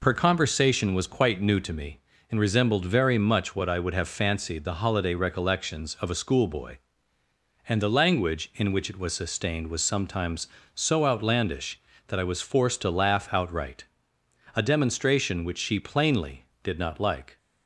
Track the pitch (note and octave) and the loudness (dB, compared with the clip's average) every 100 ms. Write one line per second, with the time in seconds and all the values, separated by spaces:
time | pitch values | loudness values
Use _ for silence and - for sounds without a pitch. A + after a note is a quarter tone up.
0 | C3+ A#2+ F3 F3 C#3+ - C3+ B2 G#2 F#2 | 2 4 2 4 2 4 2 2 0 0
1 | F2 - B2+ F#2+ G#2 G2 - D#2 C#2+ - | -2 0 0 2 2 2 0 -8 -8 -14
2 | _ _ _ A2 G#2 A2+ B2 G#2 F2+ A#2 | _ _ _ 0 2 4 4 2 2 2
3 | C3 A#2+ G#2 G#2+ F#2 F#2+ F2+ F2 F2+ F2+ | 4 2 4 2 0 -4 -2 0 0 -2
4 | E2+ - G2+ G2+ - E2 D#2+ E2 A2+ G#2+ | -4 -2 0 0 -4 -6 -6 -2 0 0
5 | F2+ F2 F2+ F#2 F2+ F#2+ - D#2+ D#2 - | 0 0 -2 0 0 0 -4 -8 -10 -8
6 | F2 F2 - C3 G2+ D#2 A#1+ B1+ _ _ | -6 -6 0 2 2 -4 -10 -18 _ _
7 | _ _ _ _ _ _ - A2+ G#2 B2 | _ _ _ _ _ _ -4 0 2 4
8 | E3+ D#3+ E2+ D#2+ - - G2+ F#2+ - F#2+ | 4 2 0 -2 -8 -2 0 0 -4 -6
9 | F2 - E2 - F2+ E2 D#2+ E2 - G2+ | -6 -4 -8 -4 -4 -4 -6 -4 -2 -2
10 | F#2+ G2 F2 E2 - - - - - D#3+ | -2 -2 -4 -4 -10 -16 -20 -8 -2 2
11 | D3 A2+ A2 A#2+ G#2+ C#2 - - _ - | 2 2 2 2 0 -4 -10 -12 _ -20
12 | - F#2+ F2+ F2+ - C3+ B2 - F#2 F2 | -6 -2 -2 -2 0 2 2 0 -2 2
13 | G2 G2+ - F#2+ F2 E2+ C#2 - - _ | 2 2 0 -2 0 -4 -6 -12 -20 _
14 | _ _ _ _ - - A2 D3+ B2+ - | _ _ _ _ -6 -2 2 2 2 0
15 | C3 C#3 - F2+ E2+ F2 - G2+ - C#3+ | 2 2 0 -4 -4 -6 -4 -4 -2 0
16 | D#3 A#2+ D2 C#2 _ _ - E2+ E2+ D#2 | 2 2 -2 -12 _ _ -8 -4 -4 -2
17 | G2+ C#2+ - - _ _ | -2 -2 -10 -20 _ _